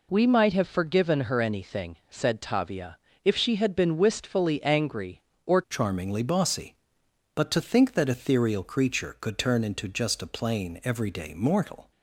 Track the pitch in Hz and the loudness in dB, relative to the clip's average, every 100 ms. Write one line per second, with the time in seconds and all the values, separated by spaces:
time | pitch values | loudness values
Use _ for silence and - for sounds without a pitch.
0 | _ 196 240 247 214 190 180 - 160 185 | _ 2 4 6 4 2 0 0 2 2
1 | 170 147 117 127 113 104 92 104 87 85 | 4 2 2 0 0 -2 -6 -8 -8 -12
2 | _ - 127 110 - 101 90 95 87 - | _ -2 -2 -2 -2 -4 -2 -8 -10 -18
3 | _ _ 190 - - 208 220 180 175 160 | _ _ -2 0 -2 0 0 2 0 4
4 | 208 - - 190 175 147 139 151 151 113 | 2 0 -4 -2 0 0 0 0 0 -6
5 | 92 - _ _ - 185 - - 107 92 | -10 -12 _ _ 2 2 2 -2 -2 0
6 | 95 104 120 180 175 - - _ _ _ | -2 -4 0 0 0 -2 -8 _ _ _
7 | _ _ _ - 151 175 - 240 262 - | _ _ _ -4 0 -2 2 4 4 4
8 | 135 123 - 127 117 104 90 - 131 - | 0 -2 0 2 2 0 -4 0 0 -2
9 | - - 110 101 127 120 107 95 98 - | -8 -8 -8 -4 0 0 0 -6 -8 -4
10 | 117 - - - 117 110 90 85 127 113 | -4 -4 -8 -6 -4 -2 -6 -6 -6 -4
11 | 107 90 78 80 117 196 - - - _ | -4 -6 -12 -2 0 0 -2 -10 -20 _